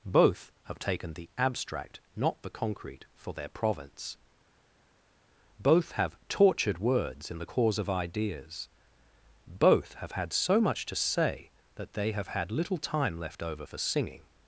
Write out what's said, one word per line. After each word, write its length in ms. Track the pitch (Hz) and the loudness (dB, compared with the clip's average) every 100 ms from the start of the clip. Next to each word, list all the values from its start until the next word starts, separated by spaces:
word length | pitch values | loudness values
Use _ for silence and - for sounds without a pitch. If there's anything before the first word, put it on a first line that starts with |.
Both 460 | 101 135 160 87 - _ | 4 6 6 4 -12 _
have 160 | - - | -12 -6
taken 340 | - 92 85 | -2 -2 -4
the 160 | 82 85 - | -10 -10 -2
abstract, 600 | 131 123 - 73 - - _ | -2 -2 -6 -8 -8 -18 _
not 260 | 104 143 - | -2 -2 -2
the 80 | - | -12
concrete, 560 | - 110 104 - 67 - _ | -4 -4 -4 -8 -12 -20 _
for 180 | - | -10
their 140 | 82 73 | -8 -10
province; 680 | - 110 95 71 - - - _ _ _ _ _ _ _ _ _ _ _ _ _ - | -2 0 0 -8 -12 -14 -14 _ _ _ _ _ _ _ _ _ _ _ _ _ 0
both 340 | 135 170 - | 6 6 4
have 240 | - 87 - _ | -2 -2 -2 _
tortured 500 | - 196 - - 85 | 6 6 6 -2 0
words 540 | 110 127 73 67 - | 2 2 0 -6 -10
in 80 | 82 | -8
the 60 | |
cause 340 | 85 - 113 98 | -2 2 2 2
of 120 | 98 | 0
ideas, 800 | 92 87 110 110 76 65 - - _ _ _ _ _ - - | -2 -2 -2 -2 -4 -10 -14 -14 _ _ _ _ _ -20 -20
both 480 | - 87 170 123 - | -18 4 6 6 2
have 180 | - 87 | -12 -6
had 200 | - 82 | -4 -2
so 260 | - - 208 | -2 2 2
much 280 | 202 - - | 2 0 -6
to 80 | |
say 560 | - - - 147 69 - _ _ | -4 -2 0 0 -2 -12 _ _
that 180 | - 101 | -14 -8
they 200 | - 104 | -2 -2
have 160 | 101 101 | -2 -4
had 220 | 101 87 | -4 -2
little 280 | 117 180 170 | -2 -2 -4
time 400 | - 156 120 85 | -2 0 0 -2
left 240 | 82 - | -6 -4
over 240 | 82 76 | -6 -6
for 120 | 71 - | -8 -6
singing. 500 | - 151 92 - - _ | -2 0 -2 -6 -20 _